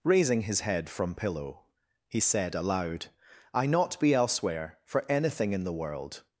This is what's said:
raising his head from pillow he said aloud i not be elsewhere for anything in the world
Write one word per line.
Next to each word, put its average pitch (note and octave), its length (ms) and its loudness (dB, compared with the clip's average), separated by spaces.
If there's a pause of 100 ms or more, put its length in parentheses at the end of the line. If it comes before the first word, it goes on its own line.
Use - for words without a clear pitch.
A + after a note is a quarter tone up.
raising D#3 380 4
his G#2 200 -2
head F2 280 -2
from F2+ 240 -4
pillow D#2 520 -6 (440)
he A2+ 100 -2
said F#2 360 0
aloud F2 520 -2 (460)
i B2+ 140 0
not E3 320 0
be D3 160 6
elsewhere F2 680 0
for - 240 -2
anything C#3+ 460 0
in F#2+ 100 -2
the F2+ 80 -4
world D2 520 -6 (160)